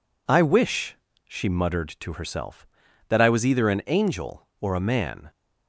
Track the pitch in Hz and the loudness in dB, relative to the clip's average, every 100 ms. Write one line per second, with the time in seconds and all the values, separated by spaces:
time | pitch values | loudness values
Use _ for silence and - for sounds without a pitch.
0 | _ _ - 147 156 202 - - - - | _ _ 2 2 4 4 2 -4 -10 -16
1 | _ _ _ - 104 90 87 87 73 - | _ _ _ -4 -2 0 0 -2 -6 -10
2 | - 80 85 80 50 - - _ _ _ | -12 -10 -10 -10 -10 -16 -20 _ _ _
3 | _ 110 117 117 123 127 110 98 - 175 | _ 4 4 4 2 2 2 0 0 0
4 | 214 95 64 - _ _ 101 90 98 123 | 0 -2 -8 -12 _ _ -4 -2 0 -2
5 | 76 50 - _ _ _ | -2 -8 -18 _ _ _